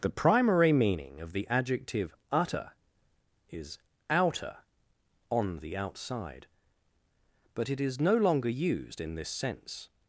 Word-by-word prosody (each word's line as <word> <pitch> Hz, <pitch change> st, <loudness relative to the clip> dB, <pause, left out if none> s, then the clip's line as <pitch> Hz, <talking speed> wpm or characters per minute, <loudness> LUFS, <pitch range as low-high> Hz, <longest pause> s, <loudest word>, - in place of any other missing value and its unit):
The -, -, 0 dB
primary 185 Hz, -10 st, +6 dB
meaning 90 Hz, -, +1 dB
of 85 Hz, 0 st, -11 dB
the 100 Hz, +3 st, -4 dB
adjective 125 Hz, -7 st, -1 dB, 0.2 s
utter -, -, 0 dB, 0.8 s
is 80 Hz, -3 st, -11 dB, 0.3 s
outer, -, -, +1 dB, 0.7 s
on 100 Hz, -8 st, -1 dB
the 80 Hz, +4 st, -9 dB
outside; 95 Hz, -1 st, -7 dB, 1.1 s
but 115 Hz, +3 st, -3 dB
it 140 Hz, 0 st, -3 dB
is 135 Hz, 0 st, -2 dB
no 185 Hz, +9 st, +5 dB
longer 165 Hz, -, +3 dB
used 115 Hz, -, -3 dB
in 80 Hz, 0 st, -7 dB
this 80 Hz, -, -7 dB
sense. -, -, -6 dB
115 Hz, 125 wpm, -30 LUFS, -, 1.1 s, primary